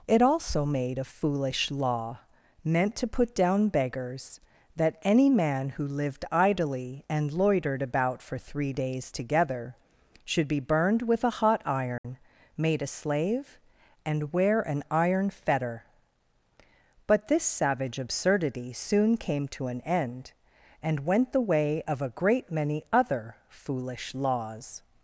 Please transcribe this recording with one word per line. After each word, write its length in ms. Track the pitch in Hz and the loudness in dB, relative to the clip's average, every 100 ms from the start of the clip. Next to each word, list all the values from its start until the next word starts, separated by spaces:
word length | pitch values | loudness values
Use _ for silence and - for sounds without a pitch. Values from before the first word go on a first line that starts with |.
| - | 2
It 140 | 226 | 4
also 440 | 247 320 - 151 | 6 4 0 0
made 320 | 147 139 127 131 | 0 0 -2 -4
a 60 | |
foolish 680 | 131 - 151 143 135 - - | -8 -2 -2 0 -2 -2 -4
law 500 | 139 131 120 113 120 _ _ _ _ | -2 0 -2 -4 -12 _ _ _ _
(meant 320 | 156 165 208 - | 0 2 0 -2
to 100 | 226 | -4
put 280 | - 240 | 2 0
down 340 | - 180 196 214 | 2 2 4 2
beggars), 680 | 160 127 131 123 135 - - _ _ _ | 2 0 -4 -8 -8 -12 -14 _ _ _
that 220 | 160 160 - | 0 0 0
any 260 | 196 226 277 | 4 6 6
man 400 | 247 156 135 135 | 4 2 0 -4
who 140 | - | -4
lived 400 | 143 143 147 135 - | -4 -2 -4 -6 -4
idly 720 | 165 190 185 156 131 127 139 - | 2 2 2 -2 -4 -8 -12 -4
and 240 | 151 147 | -2 -2
loitered 480 | 156 202 196 151 135 | 2 2 2 0 -4
about 400 | 131 135 127 127 | -2 0 0 -2
for 160 | - 131 | -8 -10
three 360 | - 147 143 | -8 -4 -4
days 380 | 135 131 131 - | -2 -4 -4 -8
together, 680 | - 120 151 156 127 120 - _ _ _ - | -10 0 2 2 -2 -8 -16 _ _ _ -20
should 240 | - - 143 | -4 -2 0
be 120 | 147 | -2
burned 420 | 127 156 180 226 | 2 2 4 2
with 220 | 233 226 | 2 2
a 140 | 247 - | 0 2
hot 240 | 220 226 - | 2 2 0
iron, 520 | 135 127 123 120 127 _ _ _ - | -2 -2 -6 -8 -14 _ _ _ -2
made 260 | 160 151 | 0 0
a 60 | 139 | -2
slave, 680 | - 151 147 175 247 285 - _ _ _ _ - | -4 -2 0 0 -2 -6 -20 _ _ _ _ -4
and 260 | 151 147 | -2 -2
wear 300 | 180 190 220 | 0 2 2
an 220 | - 143 - | 0 -4 -2
iron 400 | 160 175 190 196 | 0 2 2 -2
fetter. 540 | - - 135 123 113 _ _ _ _ _ _ _ _ _ _ _ _ - | -4 -2 0 -2 -8 _ _ _ _ _ _ _ _ _ _ _ _ 2
But 200 | 208 - | 2 4
this 160 | 320 | 0
savage 540 | - - 143 131 135 131 | 2 0 0 0 -4 -4
absurdity 720 | 123 - 185 196 156 123 123 | -6 0 2 2 0 -4 -10
soon 460 | 120 - 208 214 226 | -8 0 2 4 0
came 300 | - 147 143 | -2 -4 -4
to 200 | - 127 | -6 -6
an 140 | 123 | -6
end, 500 | 147 175 127 123 - _ _ _ - _ | -2 -2 -2 -6 -16 _ _ _ -20 _
and 240 | 160 151 143 | -4 -2 2
went 260 | 202 254 | 2 2
the 100 | 269 | 0
way 400 | 220 156 151 151 | 2 2 2 -2
of 180 | - 135 | -2 -4
a 100 | 135 | -4
great 400 | - 185 254 - | 0 2 2 0
many 340 | 156 147 151 - | -4 -2 -4 2
other 440 | 233 247 123 113 - _ | 2 2 -2 -6 -18 _
foolish 640 | - - 131 127 123 - | -14 -6 -6 -6 -8 -10
laws. 680 | 131 135 123 110 110 - - _ _ | -2 0 0 -4 -10 -12 -14 _ _